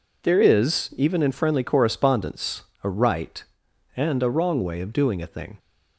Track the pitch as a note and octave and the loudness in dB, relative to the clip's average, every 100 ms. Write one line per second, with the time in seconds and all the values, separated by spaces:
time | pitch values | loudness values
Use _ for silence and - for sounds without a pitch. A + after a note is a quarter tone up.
0 | _ _ - F#3 G#3+ G#2+ B2+ - - - | _ _ 0 4 6 6 2 -2 -8 -2
1 | D3 F3+ C#3+ - D#3 D3 B2 C#3+ A2+ - | 0 2 0 0 0 0 0 2 2 2
2 | C#3 B2 - - - - _ _ G2+ F#2+ | 2 2 -4 -8 -10 -10 _ _ -6 0
3 | A#2 E2 E2 - - _ _ _ _ - | 0 0 -6 -12 -20 _ _ _ _ -6
4 | D#3+ C3+ B2 C#3+ F3+ D3+ F2+ E2+ F#2 B2+ | -2 0 0 0 -2 -2 -2 -4 -4 -2
5 | C#3 F#2 E2 - D2+ - _ _ _ | 0 -2 -6 -10 -12 -16 _ _ _